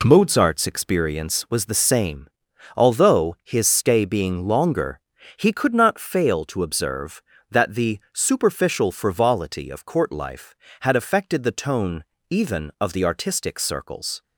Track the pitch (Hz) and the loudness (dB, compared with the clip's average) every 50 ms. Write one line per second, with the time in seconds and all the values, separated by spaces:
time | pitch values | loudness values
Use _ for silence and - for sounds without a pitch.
0 | - 117 147 185 208 - - 127 95 82 80 - - 95 _ - - - 95 85 | 8 8 8 8 8 6 4 4 4 4 2 -2 -6 -6 _ -8 -4 -2 0 0
1 | 82 78 76 78 78 80 - - - _ 117 117 98 - 107 - - - 131 120 | 0 0 -2 -4 -6 -4 -6 -6 -4 _ -4 -4 -2 -2 -2 0 2 2 2 2
2 | 104 85 73 67 69 _ _ _ _ _ _ _ - - - 110 117 127 117 123 | 0 -2 -4 -8 -14 _ _ _ _ _ _ _ -20 -12 2 4 4 4 6 6
3 | 180 208 151 90 80 85 82 _ _ - - 117 104 - - - - 131 120 113 | 4 6 6 4 2 -2 -6 _ _ -2 -2 0 2 2 0 2 2 4 4 4
4 | 104 90 110 104 95 92 92 87 90 101 107 127 165 175 135 95 69 67 - _ | 2 2 0 0 0 0 -2 -4 -2 0 0 2 2 0 0 -2 -4 -6 -8 _
5 | _ _ _ _ - - - - - 214 214 - - 277 233 226 175 170 - - | _ _ _ _ -20 -20 -10 -2 0 0 0 0 -2 0 2 4 2 2 2 -2
6 | - - - 185 170 127 92 80 78 - - 95 87 80 76 - 85 69 65 67 | -14 -4 -2 0 2 2 2 0 -4 -6 -4 -4 -4 -2 -2 -4 -4 -4 -4 -6
7 | 71 78 - - _ _ _ _ _ _ - 120 120 - 104 117 120 113 107 101 | -8 -12 -14 -20 _ _ _ _ _ _ 2 2 2 2 -2 -4 -4 -4 -4 -6
8 | _ _ _ - - - 262 262 - 202 - - 180 175 - - 117 95 - - | _ _ _ -6 -2 -2 0 2 2 0 2 2 -2 -2 0 0 -2 -2 -2 -2
9 | - 104 87 113 113 120 123 95 80 73 - - 71 67 67 - - - - 165 | -4 -4 0 2 2 2 2 0 -4 -8 -10 -12 -10 -12 -14 -14 -16 -4 -2 -2
10 | 165 - - 76 71 67 65 - - - _ _ _ - - _ - 127 131 123 | -2 -2 -4 -10 -8 -10 -12 -16 -20 -20 _ _ _ -20 -18 _ -2 0 0 0
11 | - - - 202 190 _ 170 147 120 120 - - - 139 139 120 101 90 85 80 | 0 0 -2 -2 0 _ -4 -2 -2 -2 -4 -4 -4 -2 -2 0 0 -2 -4 -6
12 | - _ _ _ _ _ 170 208 226 160 98 80 76 76 _ _ 104 95 85 95 | -10 _ _ _ _ _ -2 -2 -2 -2 -4 -6 -6 -8 _ _ -4 -4 0 0
13 | 92 85 82 - - 190 180 - - 90 - - - - 78 69 - - - - | 0 0 -2 -2 -6 -6 -6 -4 -6 -6 -6 -6 -6 -6 -6 -6 -8 -10 -12 -10
14 | - - - - _ _ _ | -8 -10 -10 -10 _ _ _